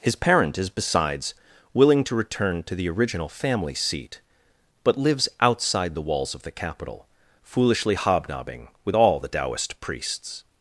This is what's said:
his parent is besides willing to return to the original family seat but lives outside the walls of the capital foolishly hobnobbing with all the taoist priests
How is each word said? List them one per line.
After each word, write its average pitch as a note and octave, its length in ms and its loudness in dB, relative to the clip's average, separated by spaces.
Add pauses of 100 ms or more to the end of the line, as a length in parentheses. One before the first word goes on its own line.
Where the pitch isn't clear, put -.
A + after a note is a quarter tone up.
his - 140 0
parent D3+ 420 2
is F#2+ 120 -4
besides D2+ 680 -2 (380)
willing C#3+ 320 6
to B2+ 100 -4
return G2 480 -2
to - 120 -8
the F2+ 140 -4
original F2 400 -2
family G2 460 -4
seat - 460 -6 (640)
but - 140 4
lives C#3 320 2 (100)
outside G#2 540 0
the D#2+ 80 -6
walls D2+ 340 -4
of C#2 60 -16
the - 100 -12
capital - 540 -10 (380)
foolishly A#2 520 2
hobnobbing C2+ 720 -2 (180)
with G2+ 100 0
all G#2 260 6
the C#2 80 -8
taoist - 540 -6
priests - 640 -10 (180)